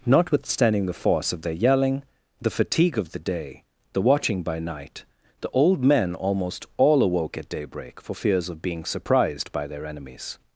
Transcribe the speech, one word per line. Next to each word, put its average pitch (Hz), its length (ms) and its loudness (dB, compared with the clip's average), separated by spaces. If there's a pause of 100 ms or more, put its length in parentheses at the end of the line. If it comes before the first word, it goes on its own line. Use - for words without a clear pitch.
Notwithstanding 120 800 2
the 90 60 -4
force 87 380 0
of 82 120 -8
their 82 100 -4
yelling, 135 500 2 (380)
the 113 80 0
fatigue 143 480 0
of 90 140 -4
the - 80 -8
day, 78 440 -6 (300)
the 95 80 0
watching 113 400 2
by 82 160 -4
night, 80 480 -8 (360)
the - 80 -6
old 147 340 2
men 117 320 4
almost 95 500 -2 (120)
all 143 260 6
awoke 87 340 0
at 78 120 -10
daybreak 71 520 -10
for 104 140 -8
fears 92 340 0
of 82 140 -10
being 85 200 -6
surprised 90 680 0
by 73 160 -4
their 73 180 -8
enemies. 71 540 -12 (160)